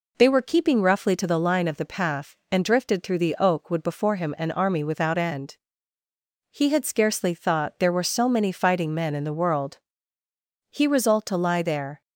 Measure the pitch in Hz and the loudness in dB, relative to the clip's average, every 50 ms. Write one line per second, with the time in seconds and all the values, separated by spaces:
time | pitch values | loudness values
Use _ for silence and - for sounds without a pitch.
0 | _ _ _ - 226 262 262 262 247 - - 339 320 330 269 226 190 185 190 - | _ _ _ 4 4 6 6 2 0 2 0 2 2 4 2 4 4 2 2 2
1 | - 214 185 - 196 175 170 160 170 175 180 185 175 165 151 - 156 - - - | 0 -2 0 0 0 0 0 0 2 0 0 0 0 -2 -4 -6 -8 -8 -4 -4
2 | 185 160 147 139 143 - - _ _ _ - 185 175 - 226 262 - - 208 180 | -4 -4 -4 -6 -8 -12 -20 _ _ _ -2 0 2 2 2 0 2 0 -4 -4
3 | - - 185 170 170 165 151 - 196 190 165 147 _ - 170 165 - 170 - - | -2 -4 -2 0 0 -2 0 2 2 2 2 0 _ -4 -4 -2 -2 -4 -4 -2
4 | - 208 208 185 175 151 - - 160 160 - - 185 196 190 156 147 151 156 - | -2 -2 -2 -2 -4 -6 -4 -4 -6 -4 -2 -2 -2 0 0 -2 -2 -4 -2 -2
5 | 165 160 165 175 170 170 151 135 139 - - _ _ _ _ _ _ _ _ _ | -2 -2 0 -2 -2 -4 -4 -8 -10 -12 -16 _ _ _ _ _ _ _ _ _
6 | _ _ _ _ _ _ _ _ _ _ _ - 285 285 294 302 262 - - - | _ _ _ _ _ _ _ _ _ _ _ -2 0 2 2 0 0 0 0 2
7 | 214 214 214 - - 180 170 - - 185 165 156 147 - _ _ 185 180 175 180 | 2 2 0 -2 -2 -2 -4 -2 0 0 0 0 -2 -4 _ _ 0 2 2 0
8 | 175 - - - 240 254 247 226 208 190 175 - - 180 185 175 170 151 156 160 | -2 -2 0 0 0 2 2 0 0 -2 -2 0 2 2 2 2 -2 -4 -2 -4
9 | 165 156 147 147 147 151 151 160 175 175 160 143 139 139 - _ _ _ _ _ | -4 -4 -4 -4 -4 -6 -4 -2 0 0 0 -2 -2 -6 -10 _ _ _ _ _
10 | _ _ _ _ _ _ _ _ _ _ _ _ _ _ _ - 294 285 285 269 | _ _ _ _ _ _ _ _ _ _ _ _ _ _ _ 0 0 2 2 2
11 | - 226 214 214 - - 202 175 180 175 175 175 170 170 151 147 139 139 151 _ | 2 2 0 0 0 -4 -2 -2 0 0 0 0 0 -2 -2 -4 -4 -8 -10 _
12 | _ _ _ | _ _ _